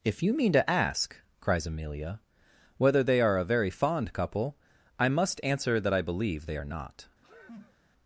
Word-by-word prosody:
"If 110 +7 -2
you 205 +5 +3
mean 250 -8 +2
to 135 - +5
ask," - - +1 0.3
cries 85 -2 0
Amelia, 80 +5 -8 0.6
"whether 135 +2 +5
they 125 -2 +4
are 105 -4 +4
a 90 - 0
very 110 0 +1
fond - - -2
couple, - - -4 0.4
I 125 - +3
must 175 +8 +1
answer 135 -4 +1
that 100 -2 -1
I 95 - +3
believe 85 -3 -4
they 75 -3 -5
are 70 - -6
not." 70 -1 -11
110 Hz, 170 wpm, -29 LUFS, 80-135 Hz, 0.6 s, to